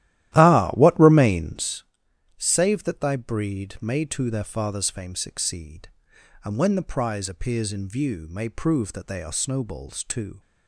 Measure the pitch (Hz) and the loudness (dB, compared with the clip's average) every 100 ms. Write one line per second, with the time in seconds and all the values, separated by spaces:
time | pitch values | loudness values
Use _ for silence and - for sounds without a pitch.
0 | _ _ _ 156 165 139 90 - 160 - | _ _ _ 6 8 8 4 6 6 8
1 | 156 156 120 90 78 - - - _ _ | 6 8 6 2 -4 -8 -8 -8 _ _
2 | _ _ _ _ - - 190 208 - - | _ _ _ _ -2 2 2 0 -4 -4
3 | 143 135 117 110 101 98 98 - 107 139 | -4 -4 -4 -4 -2 -6 -8 -8 -4 -4
4 | 151 - 123 107 104 113 104 101 92 - | -4 -4 -2 -4 -6 -4 -4 -2 -6 -6
5 | 90 90 - - - 87 76 80 - _ | -12 -10 -10 -6 -6 -6 -14 -18 -20 _
6 | _ _ _ - 104 107 190 196 - - | _ _ _ -14 -8 -2 0 0 -4 -4
7 | 117 104 98 92 127 117 107 107 95 117 | -4 -4 -8 -6 -4 -4 -4 -6 -8 -4
8 | 147 90 80 87 113 - 160 156 101 95 | -4 -6 -10 -8 -8 -4 0 0 -2 -8
9 | - 95 80 - - 135 110 73 69 - | -10 -8 -6 -6 -4 -4 -6 -10 -12 -14
10 | - - 101 95 _ _ | -8 -8 -8 -14 _ _